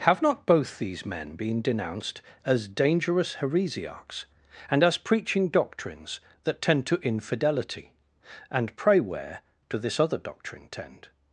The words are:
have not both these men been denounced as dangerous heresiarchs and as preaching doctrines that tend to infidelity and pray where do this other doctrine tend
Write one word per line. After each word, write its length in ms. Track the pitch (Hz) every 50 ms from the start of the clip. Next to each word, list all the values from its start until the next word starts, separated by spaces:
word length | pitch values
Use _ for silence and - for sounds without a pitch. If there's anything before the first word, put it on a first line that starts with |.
have 220 | - 165 180 - 311
not 240 | 302 254 - _
both 320 | - 170 160 131 - - -
these 260 | 120 98 90 - -
men 300 | 107 92 82 76 76 80
been 260 | 82 107 110 113 117
denounced 600 | 110 131 117 107 92 85 87 107 - - - - _ - - _ _
as 240 | 135 131 120 107
dangerous 680 | 101 98 - 139 147 165 170 - 170 175 180 170 - -
heresiarchs 880 | - 143 135 151 180 196 160 - 107 85 73 76 - - - - - - _ _ _ _ _ - - -
and 160 | - 139 143 170
as 140 | 175 170
preaching 500 | - _ - 220 220 - - - 196 190
doctrines 720 | 170 - 185 - - - - - 92 80 76 78 - - - _ - _ _ _
that 160 | 160 139 -
tend 260 | - 175 160 139 127
to 140 | - 170 175
infidelity 880 | - 131 110 107 - - 131 113 147 151 151 135 - - - - - - _ _ _ _ _ _ _ - - - - _
and 280 | - 131 117 107 -
pray 240 | - - 208 202 185
where 400 | 127 95 85 71 69 71 90 - _ _ _ _ _ _
do 80 | -
this 220 | 110 113 113 - -
other 180 | 156 160 -
doctrine 520 | - - - - _ - - - 73 - -
tend 380 | - - 80 67 - - - - _ _ _ _